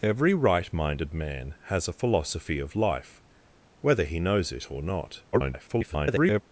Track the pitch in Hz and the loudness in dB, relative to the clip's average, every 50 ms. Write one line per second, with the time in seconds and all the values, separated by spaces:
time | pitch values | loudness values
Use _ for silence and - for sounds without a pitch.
0 | - 107 107 123 147 185 196 170 135 104 90 87 87 - - 82 78 73 73 69 | 2 0 2 2 2 2 4 4 4 4 4 4 2 0 -2 0 0 0 0 -2
1 | 80 76 80 80 78 73 71 65 64 71 76 - - - 98 92 - - 87 - | -4 -4 -4 -6 -6 -6 -6 -8 -8 -10 -12 -14 -6 -2 -2 -2 -2 -4 -4 -2
2 | - 123 110 87 73 - - 82 - - 80 71 71 71 - 104 107 101 73 65 | 0 2 2 2 2 -2 -6 -8 -4 -4 -4 -4 -4 -4 -2 0 0 0 0 -2
3 | - - - - _ _ _ _ _ _ _ _ _ _ _ _ - 147 139 101 | -6 -14 -20 -20 _ _ _ _ _ _ _ _ _ _ _ _ 0 2 2 2
4 | 82 69 82 82 85 95 101 101 87 - 64 60 - - 67 67 73 85 95 85 | 2 -2 -2 -2 0 2 2 2 0 -2 -6 -10 -10 -10 -8 -6 -4 -4 -4 -4
5 | - - - - - _ - 76 69 67 64 - - - - 117 - - - 76 | -6 -8 -14 -20 -12 _ 0 0 0 0 -4 -8 -10 -4 -4 -4 -2 -2 -2 0
6 | 73 71 - - 156 98 104 104 _ _ | 0 2 2 2 2 4 2 0 _ _